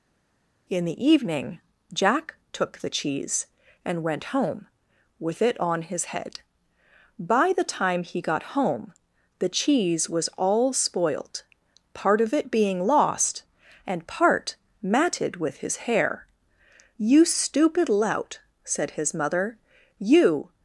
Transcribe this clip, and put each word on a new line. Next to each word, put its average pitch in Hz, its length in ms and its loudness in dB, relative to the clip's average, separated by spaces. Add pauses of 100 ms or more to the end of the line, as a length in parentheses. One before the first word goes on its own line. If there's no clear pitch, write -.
(680)
In 180 140 -2
the 170 220 -4
evening 180 540 0 (340)
Jack 220 420 0 (160)
took - 280 -6
the - 120 -8
cheese, - 560 -6 (380)
and 170 180 -4
went 156 340 -4
home 208 300 -2 (540)
with 165 200 -6
it' 233 200 2
on 165 240 -2
his 170 220 -6
head. - 340 -10 (800)
By 254 340 2
the 370 100 0
time 180 380 -2
he 175 180 -8
got - 380 -4
home 175 380 -2 (420)
the 185 120 -2
cheese 180 600 0
was 165 180 -2 (120)
all 226 340 2
spoilt, - 680 -2 (500)
part 208 260 2
of 220 140 0
it 294 160 -2
being 196 340 0
lost, 214 600 0 (420)
and 175 220 -6
part - 480 0 (260)
matted 233 540 0
with 160 220 -4
his - 280 -8
hair. - 420 -2 (680)
"You 269 280 6
stupid 320 640 2
lout," 208 520 0 (260)
said - 320 -4
his 156 160 -4
mother, 175 460 -2 (400)
"you 202 500 4 (160)